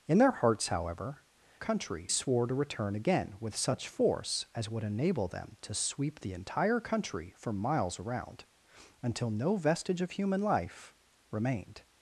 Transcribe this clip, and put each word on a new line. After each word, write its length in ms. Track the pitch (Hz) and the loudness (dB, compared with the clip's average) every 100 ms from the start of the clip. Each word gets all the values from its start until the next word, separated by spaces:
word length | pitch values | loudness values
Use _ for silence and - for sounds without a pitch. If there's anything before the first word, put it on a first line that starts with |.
| - | 6
In 100 | 180 | 8
their 140 | 269 | 8
hearts, 360 | - 117 110 - | 6 4 4 0
however, 560 | 90 85 82 104 147 _ _ _ - | 0 -2 -4 -6 -8 _ _ _ -8
country 520 | - 220 - 82 85 | -2 -2 -2 -6 -2
swore 400 | - - 123 123 | -2 2 2 2
to 80 | |
return 400 | 131 143 - 104 | 0 -2 -2 -2
again 400 | 104 113 170 85 98 | 0 2 2 0 -6
with 180 | 113 - | -6 -2
such 320 | - 120 - | -2 -2 -4
force 580 | - 226 95 110 - - | 2 2 2 -2 -6 -4
as 140 | - 107 | -6 -4
would 140 | 113 | -2
enable 440 | 107 104 165 156 90 | -2 0 0 2 -2
them 300 | - - - | -4 -10 -14
to 140 | - | -8
sweep 460 | 107 - - 143 - | -4 -4 -2 -4 -4
the 120 | 101 | -6
entire 480 | 90 98 - 196 240 | -6 -4 0 2 2
country 520 | - 220 - 92 92 - | 0 -2 -2 -6 -8 -8
for 160 | 123 | -4
miles 460 | 101 117 151 90 - | -2 0 2 0 -2
around, 460 | 95 120 - 117 - _ _ - - - | -4 -4 -6 -14 -20 _ _ -20 -20 -4
until 280 | 123 - 120 | -4 0 0
no 260 | 107 147 214 | 2 2 2
vestige 440 | 147 170 - 180 | 2 2 0 -2
of 120 | 180 | -2
human 280 | - 196 190 | 0 0 2
life 540 | 208 127 90 - - _ _ _ _ | 2 2 0 -10 -20 _ _ _ _
remained. 520 | 110 120 117 - 104 - _ | 0 0 0 -6 -16 -20 _